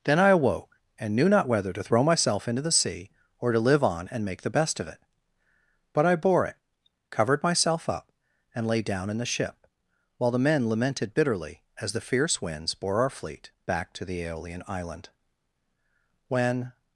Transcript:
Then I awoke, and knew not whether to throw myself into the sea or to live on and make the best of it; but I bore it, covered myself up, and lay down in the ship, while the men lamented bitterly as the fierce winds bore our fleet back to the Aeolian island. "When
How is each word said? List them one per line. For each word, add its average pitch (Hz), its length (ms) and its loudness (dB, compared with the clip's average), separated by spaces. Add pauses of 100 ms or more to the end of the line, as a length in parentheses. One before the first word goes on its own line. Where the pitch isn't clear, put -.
Then 143 140 2
I 190 120 6
awoke, 131 500 2 (200)
and 107 160 -4
knew 147 140 4
not 202 180 4
whether 101 260 0
to 98 100 -6
throw 117 200 4
myself 143 440 0
into 120 140 -2
the 165 100 -4
sea 90 400 -2 (280)
or 120 120 0
to 113 80 4
live 135 240 4
on 90 260 -2
and 110 160 -4
make 92 160 -6
the - 80 -4
best 151 300 0
of 87 80 -6
it; 78 100 -14 (960)
but 151 140 4
I 180 80 4
bore 165 320 2
it, - 80 -10 (560)
covered 131 320 2
myself 170 440 0
up, - 240 -6 (440)
and 113 100 -2
lay 113 160 2
down 98 300 -4
in 110 80 -4
the 120 60 -4
ship, - 420 -6 (500)
while 123 140 2
the 123 80 0
men 135 280 2
lamented 113 460 -2
bitterly 95 480 -2 (180)
as 98 140 -6
the 113 80 -4
fierce 135 400 0
winds 80 320 -6
bore 98 280 -2
our 135 100 0
fleet - 400 -14 (160)
back 87 260 -4
to - 120 -10
the 90 180 -6
Aeolian 85 420 -10
island. 87 440 -8 (1200)
"When 123 440 -2 (220)